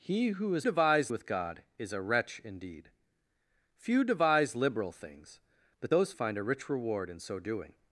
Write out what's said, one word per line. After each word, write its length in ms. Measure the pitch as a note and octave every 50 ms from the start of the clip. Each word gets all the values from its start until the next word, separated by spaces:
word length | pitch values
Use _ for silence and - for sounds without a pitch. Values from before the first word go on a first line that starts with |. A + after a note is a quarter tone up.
| _
He 260 | - F#3 A3 B3 A#3
who 260 | G3 F3+ G#3+ G#3 F3+
is 100 | D#3
devise 500 | C3+ B3+ F3 E3 D#3+ D#3 D3+ D3+ C#3 -
with 160 | A#2 G#2 -
God 380 | - G#2+ F#2 F2 E2+ E2 - _ _ _ -
is 120 | A#2 F#2+
a 120 | G#2 G2 F#2+
wretch 360 | G2+ A#2 A#2+ - - - - -
indeed. 460 | A2 F#2+ F2+ F#2 F#2 E2 D2+ - - _ _ _ _ _ _ _ _ _ _ _ _ _ _ _ _ _
Few 300 | _ - - A#3+ C4 C4+
devise 500 | A#3 A#3 D#3+ E3+ D#3 D#3 D3+ D3+ B2+ -
liberal 360 | A#2+ C3 C#3 A#2 A2 G2+ F2+
things, 500 | - - - D#2 D2 C#2+ D2+ - - _ _ _ _ _ _ _ _ _
but 100 | - G#2+
those 240 | D#3+ F3 F#3+ -
find 260 | - - A#2+ A2 G#2
a 60 | G#2
rich 260 | G2+ A2+ C3+ C3+ - -
reward 400 | C#3+ B2+ A#2 A2+ G#2+ G2+ F#2 F2
in 120 | F2 E2
so 180 | - - G#2 F#2+
doing. 360 | F2 G2+ A2+ G2+ D#2+ D2+ _ _ _ _